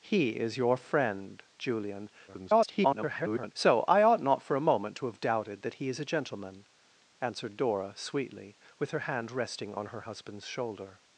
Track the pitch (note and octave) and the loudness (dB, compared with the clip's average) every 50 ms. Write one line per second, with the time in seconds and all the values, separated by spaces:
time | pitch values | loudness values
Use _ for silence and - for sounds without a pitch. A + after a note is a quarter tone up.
0 | - - A3 G3 D3 A2+ G#2+ - A2+ A2+ G#2 B2+ B2 A#2+ B2+ B2+ - - - D3+ | -2 2 4 4 4 4 2 0 -2 -2 0 2 2 2 2 2 0 0 2 2
1 | C3+ A2+ G2+ G2 G2 F#2+ G#2 - _ _ _ - - C#3 A#2 A2 G2+ G2+ G2 G2 | 2 2 0 -4 -8 -12 -16 -18 _ _ _ -8 -4 -2 -2 -2 -4 -6 -8 -8
2 | G#2 G#2 _ - - - F#2+ F#2 F#2+ F#2 G#3+ A3+ A3 - - - G3 C#3 C#3 - | -12 -14 _ -20 -20 -18 -14 -14 0 4 4 4 4 4 2 2 4 4 2 2
3 | G#3 D3+ - - D#3+ G3+ G#3+ - A#2+ - _ - - F#3+ C3 A2+ - - F3 G3+ | -2 -4 -4 -4 -4 -2 -2 -4 -4 -8 _ 4 6 6 6 6 6 6 6 8
4 | G#3 A3+ A#3 - B2 C#3 C3+ C3+ - - D3+ C3+ D3+ E3 C3+ G#2 G2+ G#2 G#2 - | 8 8 6 6 4 2 2 2 2 -2 -2 2 4 4 2 2 0 -4 -6 -6
5 | C#3 B2 G2+ - - B2 A2+ A2 G#2 - G2+ G2 - B2 - - C#3+ C3 B2 D3+ | -6 -6 -6 -4 0 0 0 0 0 -4 -10 -6 -6 -8 -6 -4 -4 -4 -4 -4
6 | D3 - E3 D#3 B2+ - B2 G2+ G2 F#2+ F#2+ G2 G2+ _ _ _ _ _ _ _ | -4 -2 -2 -2 -2 -4 -10 -10 -10 -12 -14 -16 -20 _ _ _ _ _ _ _
7 | _ _ _ _ B2+ A#2+ G#2+ - - A2 G2+ - C#3+ A#2+ G#2 G2 F#2+ G2 G#2 - | _ _ _ _ -6 -4 -4 -6 -10 -10 -4 -2 0 2 2 0 -2 -6 -10 -12
8 | - - - C#3+ B2+ - G#2 G2+ G2+ G2 G#2+ _ - - _ _ D3+ - - D3+ | -12 -6 -4 -6 -6 -6 -10 -16 -16 -16 -20 _ -20 -20 _ _ -6 -4 -4 -6
9 | - - C#3 B2 A2+ A2 A#2+ C3 A#2 - - - A2 G2+ G#2 G2+ G#2 G2 - A2 | -4 -2 -4 -4 -4 -4 -4 -4 -4 -4 -6 -10 -8 -8 -6 -6 -6 -6 -8 -12
10 | - A2+ G#2 - - - G#2 G2+ - - - - B2 A2+ G#2 F#2 G2 G2 F#2 _ | -10 -10 -12 -12 -12 -14 -14 -12 -12 -10 -8 -6 -6 -6 -8 -10 -12 -16 -16 _
11 | _ _ _ | _ _ _